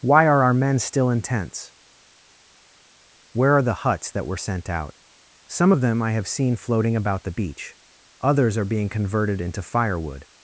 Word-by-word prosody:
Why 145 +5 +7
are 145 -3 +6
our 125 0 +5
men 135 +1 +2
still 125 +2 +1
in 120 -1 0
tents? 110 -7 -6 1.6
Where 140 +4 +5
are - - +5
the 120 -6 -2
huts - - -1
that - - -5
were - - -6
sent 95 +1 -6
out? 80 -4 -5 0.5
Some 175 +3 +4
of 195 - +5
them 115 -2 +1
I 115 0 -1
have 110 -3 -3
seen 125 -4 0
floating 115 -1 0
about 105 -3 -2
the 95 - -6
beach; 85 -6 -7 0.4
others 130 -6 +2
are 105 - -1
being 105 -1 -2
converted 105 -1 -2
into 90 +3 -6
firewood. 85 - -3
115 Hz, 180 wpm, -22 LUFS, 100-130 Hz, 1.6 s, Why